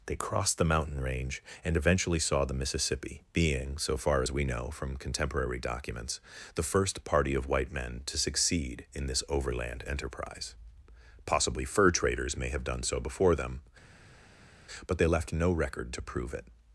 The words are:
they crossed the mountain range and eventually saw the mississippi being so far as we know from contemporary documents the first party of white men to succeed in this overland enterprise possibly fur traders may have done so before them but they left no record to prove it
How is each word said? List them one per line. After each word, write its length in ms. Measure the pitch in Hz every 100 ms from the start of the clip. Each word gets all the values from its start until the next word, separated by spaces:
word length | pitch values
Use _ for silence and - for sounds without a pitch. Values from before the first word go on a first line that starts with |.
| -
they 80 |
crossed 420 | - - - 98 -
the 80 |
mountain 340 | 85 80 73 71
range 440 | 64 64 64 - - -
and 140 | 90 82
eventually 420 | 80 92 - 82
saw 260 | - 71
the 100 | 65
mississippi 680 | 65 65 - - 65 - - _
being 440 | 85 80 67 67 69
so 200 | - 67
far 260 | 76 69
as 100 | 67
we 140 | 67
know 260 | 67 60 60
from 260 | - 69 65
contemporary 640 | 67 64 73 69 64 62
documents 640 | 60 60 - 57 58 - - - -
the 80 | -
first 400 | - 95 95 -
party 320 | - 78 69
of 140 | 67 67
white 220 | 69 65
men 320 | 69 60 60
to 120 | - -
succeed 720 | - 69 - 87 65 60 -
in 140 | 71 67
this 160 | 64 -
overland 540 | 71 65 60 60 57 -
enterprise 680 | 71 64 - - - - - - - - - - -
possibly 400 | - 76 - 64
fur 260 | 65 - 95
traders 460 | 87 64 62 64 73
may 120 | 64
have 160 | 69
done 180 | 64 60
so 180 | 60 67
before 340 | 64 - 92
them 260 | 80 62 64 - - - - - - - - - - - - -
but 120 | 80
they 80 |
left 280 | 82 82 -
no 200 | 78 87
record 400 | 82 67 - 60
to 80 | -
prove 300 | - - 60
it 140 | - - - _